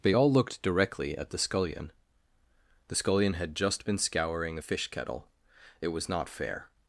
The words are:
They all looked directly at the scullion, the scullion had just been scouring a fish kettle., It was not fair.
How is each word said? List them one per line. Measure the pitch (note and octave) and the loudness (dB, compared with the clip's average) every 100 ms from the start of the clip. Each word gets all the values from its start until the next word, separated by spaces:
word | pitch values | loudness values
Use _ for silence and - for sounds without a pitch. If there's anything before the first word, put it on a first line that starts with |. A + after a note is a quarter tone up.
They | G2+ | 6
all | A2 C#3+ | 6 6
looked | C3+ - - | 6 2 -2
directly | F#2+ F2+ G2 - C#2+ D2 | 0 2 2 0 -6 -4
at | D2 | -6
the | F2 | -4
scullion, | - G2 F2+ - D#2+ _ _ _ _ _ _ _ _ _ - | -2 0 -2 -4 -12 _ _ _ _ _ _ _ _ _ -6
the | |
scullion | - - G2 G2+ | -2 2 4 4
had | E2+ E2+ | 2 -4
just | D2+ G2 - | 0 0 0
been | - G2+ | -2 -2
scouring | - E2+ E2 E2 E2 D#2+ | 0 0 -2 -2 -4 -6
a | |
fish | - F#2 - | -4 -4 -4
kettle., | - - A#1+ - _ _ - - _ | -6 -6 -8 -12 _ _ -20 -20 _
It | E2+ | -4
was | E2 - | -4 -4
not | F2+ C#2+ | -4 -4
fair. | - B1 - - _ | -6 -8 -8 -12 _